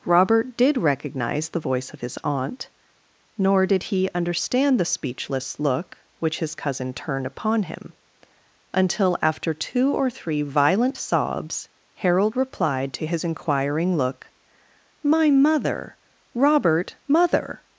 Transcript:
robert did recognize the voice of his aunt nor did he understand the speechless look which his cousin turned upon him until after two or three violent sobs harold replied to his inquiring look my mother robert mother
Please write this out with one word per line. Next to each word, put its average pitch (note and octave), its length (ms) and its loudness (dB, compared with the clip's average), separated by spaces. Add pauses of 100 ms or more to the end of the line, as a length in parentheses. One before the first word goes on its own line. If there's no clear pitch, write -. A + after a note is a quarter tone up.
robert G3+ 520 2
did C#4 200 4
recognize C#3+ 720 -2
the E3 100 -2
voice C3 340 -2
of - 80 -14
his B2 220 -8
aunt C#3+ 460 -4 (680)
nor F#3+ 280 4
did F#3 180 2
he F#3 320 0
understand A#3+ 640 0
the F3 60 2
speechless - 760 -6
look D3 380 -2 (220)
which D#3+ 200 -2
his D#3+ 160 -4
cousin C3 380 -4
turned C3+ 320 -4
upon G#3+ 380 -2
him - 300 -10 (800)
until F#3 480 0
after D#3 320 0
two B3+ 400 0
or C4+ 160 0
three D3+ 320 -4
violent D3+ 560 2
sobs - 720 -4 (280)
harold G3 400 2
replied C#3+ 580 -2
to E3 120 -6
his D#3+ 180 -4
inquiring D#3 720 0
look C3 340 -2 (760)
my D#4 260 4
mother C4+ 680 2 (360)
robert A3+ 640 2 (120)
mother - 560 2 (140)